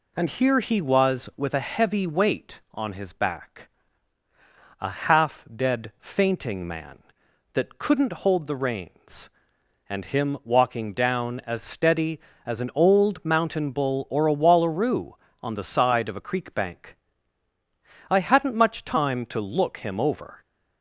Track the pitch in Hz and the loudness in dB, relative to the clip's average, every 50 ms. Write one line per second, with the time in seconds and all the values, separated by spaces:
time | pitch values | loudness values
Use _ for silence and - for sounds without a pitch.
0 | _ _ _ - 175 151 - - 247 269 269 262 - - 233 208 160 131 131 131 | _ _ _ -4 -4 -4 0 0 2 4 4 2 2 2 0 0 2 4 4 4
1 | 131 131 131 120 - - _ - 143 135 - 139 123 - - - 226 190 208 202 | 4 4 2 -2 -6 -12 _ -4 -4 -2 -2 -2 -4 -4 0 0 0 0 0 -2
2 | 190 170 147 170 202 214 127 - _ - - - _ _ - - 110 107 92 95 | -2 -2 0 2 2 2 0 -2 _ -18 -20 -20 _ _ -8 -8 -6 -6 -6 -8
3 | 101 90 - _ 110 92 85 80 - _ _ - - _ _ _ _ _ _ _ | -10 -12 -4 _ -2 -2 -2 -6 -14 _ _ -20 -20 _ _ _ _ _ _ _
4 | _ _ _ _ _ _ _ _ _ _ _ _ - - - _ - 95 95 - | _ _ _ _ _ _ _ _ _ _ _ _ -20 -20 -16 _ -10 -10 -8 -8
5 | - - 160 156 160 143 - - - 120 117 107 131 131 127 117 110 104 _ _ | 2 4 4 4 4 0 -4 -16 -20 -20 -6 -2 -2 -2 -2 -2 -6 -14 _ _
6 | _ - - - 196 190 190 180 - 123 101 92 87 85 85 82 78 69 65 _ | _ -6 0 0 2 2 0 -2 -2 -6 -4 -4 -4 -6 -8 -8 -10 -14 -20 _
7 | _ _ _ _ _ _ _ _ _ _ _ 135 127 _ - _ - - 294 240 | _ _ _ _ _ _ _ _ _ _ _ -4 -4 _ -8 _ 0 0 2 2
8 | 285 226 - - - 196 185 180 156 135 147 127 135 127 117 101 87 - _ _ | 2 -2 -2 -2 0 2 2 2 -2 -4 -4 -2 -2 -2 -2 -4 -8 -10 _ _
9 | _ - - - - - _ _ _ _ _ _ _ _ _ _ _ _ 101 98 | _ -18 -16 -16 -16 -20 _ _ _ _ _ _ _ _ _ _ _ _ -8 -8
10 | 90 - - 139 143 143 143 - _ 117 117 127 127 - - 120 110 107 95 120 | -6 -2 -2 0 0 0 -4 -6 _ 2 4 4 4 4 0 -6 -6 -6 -2 0
11 | 123 123 127 123 120 120 120 123 - 120 117 113 - - - - - 160 165 160 | 0 0 0 -2 -4 -4 -6 -8 -6 -6 -6 -6 -6 -12 -6 0 2 2 2 2
12 | 160 160 160 - - - _ _ _ 120 117 107 123 123 - 143 165 185 196 202 | -2 -4 -6 -10 -16 -20 _ _ _ -6 -4 -4 -4 -4 2 4 6 6 6 6
13 | 202 214 190 - _ 160 160 160 165 160 - 160 151 143 127 143 139 135 135 135 | 4 2 0 -4 _ 0 0 2 0 -2 -2 -4 -4 -2 -2 -2 0 0 0 -2
14 | 135 _ 123 147 156 156 151 147 151 170 175 170 165 170 156 165 220 254 233 120 | -4 _ 0 2 2 2 2 4 6 6 6 6 4 2 0 0 0 0 0 -2
15 | 85 67 - _ _ _ _ _ - 113 110 101 95 - - 143 127 127 123 117 | -4 -8 -16 _ _ _ _ _ -8 -6 -6 -6 -6 -2 2 2 2 4 2 0
16 | 113 107 92 101 - - - 185 - - _ - 98 90 85 _ - - - _ | 0 -2 -8 -10 -8 -6 -6 -6 -6 -4 _ -4 -4 -4 -8 _ -20 -20 -20 _
17 | _ _ _ _ _ _ _ _ _ _ _ _ _ _ _ _ _ _ - - | _ _ _ _ _ _ _ _ _ _ _ _ _ _ _ _ _ _ -20 -20
18 | - _ 185 196 170 - 247 277 - 277 233 220 226 226 - - - - - 156 | -4 _ 0 0 4 4 2 4 4 0 2 2 2 2 2 -8 -10 -4 -2 0
19 | 147 139 131 123 120 _ - 117 104 98 110 190 175 - - - - 110 95 101 | 0 0 -2 -4 -4 _ -4 -6 -6 -2 -2 -2 -2 -2 -4 -8 -8 -6 -4 -2
20 | 123 151 123 - 85 - - - _ _ _ _ _ _ _ _ | -2 -2 -2 -4 -10 -18 -18 -20 _ _ _ _ _ _ _ _